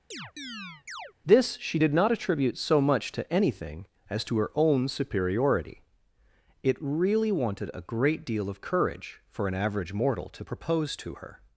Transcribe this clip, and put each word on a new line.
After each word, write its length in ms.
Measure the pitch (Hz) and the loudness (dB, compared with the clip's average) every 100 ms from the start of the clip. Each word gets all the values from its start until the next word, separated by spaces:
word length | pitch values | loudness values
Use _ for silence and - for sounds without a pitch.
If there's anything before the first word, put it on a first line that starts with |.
| _ 330 170 294 269 220 185 160 - - 831 _ | _ -14 -14 -14 -12 -10 -12 -14 -16 -14 -14 _
This 320 | 156 233 247 - | 6 6 6 -6
she 200 | - 160 | -4 2
did 160 | 156 | 4
not 180 | 151 208 | 4 2
attribute 460 | 233 - 156 131 - | 0 0 2 0 0
so 240 | - 151 | 2 4
much 300 | 139 127 - | 4 2 0
to 180 | - - | -8 -2
anything 540 | 180 185 - 80 78 95 _ - | 2 2 0 -10 -10 -14 _ -6
as 140 | 104 - | -6 -2
to 120 | 113 | 0
her 140 | 104 147 | 0 2
own 340 | 160 135 135 | 4 4 0
superiority; 960 | - 139 95 92 101 139 101 76 - _ _ _ _ _ _ _ _ | -4 -2 0 0 2 2 2 -2 -14 _ _ _ _ _ _ _ _
it 120 | 131 127 | 0 0
really 500 | 143 151 185 220 220 | -2 0 2 2 2
wanted 380 | 180 117 98 101 | 0 0 -2 -6
a 60 | 92 | -8
great 480 | - 113 139 156 | -6 2 2 0
deal 240 | 156 107 98 | -2 -2 -2
of 120 | 95 | -6
courage 600 | - 185 117 - - - _ | -2 0 0 -2 -14 -16 _
for 180 | - 98 | -4 -2
an 60 | |
average 400 | 92 104 101 87 | 0 0 -2 -4
mortal 360 | 101 135 95 - | 0 0 0 -6
to 140 | - | -10
propose 540 | 98 - - 165 156 - | -8 -6 0 0 0 -6
to 160 | - | -10
her. 260 | - - - - | -10 -12 -16 -20